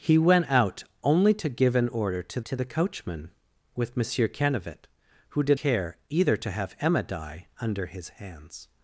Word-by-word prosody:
He 160 -1 +6
went 175 0 +5
out 125 -8 +3 0.2
only 175 +9 +6
to 200 -6 -4
give 130 -2 +2
an 120 -1 +4
order 100 -6 -2
to 125 +8 -6
to 125 +3 -6
the 130 - -2
coachman, 90 - -4 0.4
with 120 0 -4
Monsieur 115 0 +1
Canivet, 140 -8 -3 0.4
who 145 - -1
did 140 0 +3
care 120 - -1
either 175 +5 +3
to 110 - -6
have 100 0 -5
Emma 160 +2 +3
die 80 -1 -9 0.2
under 105 -5 -3
his 90 -1 -11
hands. 85 -7 -15
120 Hz, 175 wpm, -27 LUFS, 95-145 Hz, 0.4 s, He